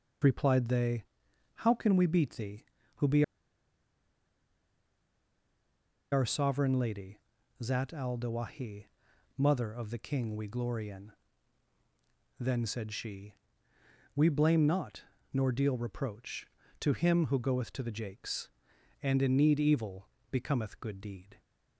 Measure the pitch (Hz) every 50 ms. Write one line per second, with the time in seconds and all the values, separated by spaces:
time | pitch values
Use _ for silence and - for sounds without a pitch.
0 | _ _ _ _ - 139 127 - - 139 131 131 123 113 123 123 120 120 120 117
1 | - _ _ _ _ _ _ _ _ _ _ - - 226 240 - - 214 196 180
2 | 180 165 160 180 151 - - - 110 101 104 107 - _ _ _ _ _ _ -
3 | 147 139 135 147 147 _ _ _ _ _ _ _ _ _ _ _ _ _ _ _
4 | _ _ _ _ _ _ _ _ _ _ _ _ _ _ _ _ _ _ _ _
5 | _ _ _ _ _ _ _ _ _ _ _ _ _ _ _ _ _ _ _ _
6 | _ _ 139 139 131 - - - 143 139 135 139 139 131 131 127 123 117 104 101
7 | 95 95 95 _ _ _ _ _ _ _ _ _ 117 113 131 127 135 - 170 151
8 | 131 127 123 120 120 120 113 117 120 - - - 127 110 104 104 - _ _ _
9 | _ _ _ _ _ _ _ - 135 143 147 123 120 107 110 120 113 104 120 117
10 | - - 147 135 120 110 107 107 107 101 107 123 120 123 120 113 107 104 98 95
11 | 101 107 - _ _ _ _ _ _ _ _ _ _ _ _ _ _ _ _ _
12 | _ _ _ _ _ _ _ _ 120 131 123 120 117 110 - 123 110 107 104 -
13 | - 110 101 98 98 104 - _ _ _ _ _ _ _ _ _ _ - - _
14 | _ _ _ 143 151 165 147 139 151 160 165 160 151 147 165 190 135 104 - -
15 | - - _ _ _ _ - 135 135 131 120 120 139 143 127 117 120 113 - -
16 | 143 117 104 107 - - - - - _ _ _ _ _ - - - 147 139 -
17 | 170 175 170 175 165 113 139 131 120 139 127 127 120 - - - 120 117 107 110
18 | 110 98 95 _ - - - - - - _ _ _ _ _ _ _ _ _ _
19 | - 135 135 135 135 131 131 135 147 151 147 135 147 151 151 123 110 101 92 95
20 | - _ _ _ _ _ - 123 - - 147 123 113 101 - - - 113 101 98
21 | 101 104 98 92 92 95 - - _ _ _ _ _ _ _